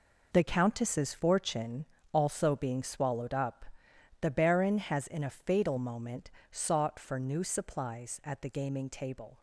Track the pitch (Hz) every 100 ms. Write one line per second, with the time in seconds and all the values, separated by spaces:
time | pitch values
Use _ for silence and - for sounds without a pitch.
0 | _ _ _ 175 160 180 190 - 233 -
1 | 139 - 165 190 - 117 113 120 156 _
2 | _ 156 147 - 160 143 135 127 - -
3 | 135 117 120 135 123 - - - - -
4 | - - 160 131 160 180 190 208 185 143
5 | - 165 139 - - 190 180 131 123 117
6 | 117 123 - - _ - - 160 151 -
7 | - 131 131 151 185 - - - 127 117
8 | 123 - 147 139 139 147 139 139 135 -
9 | 135 131 110 127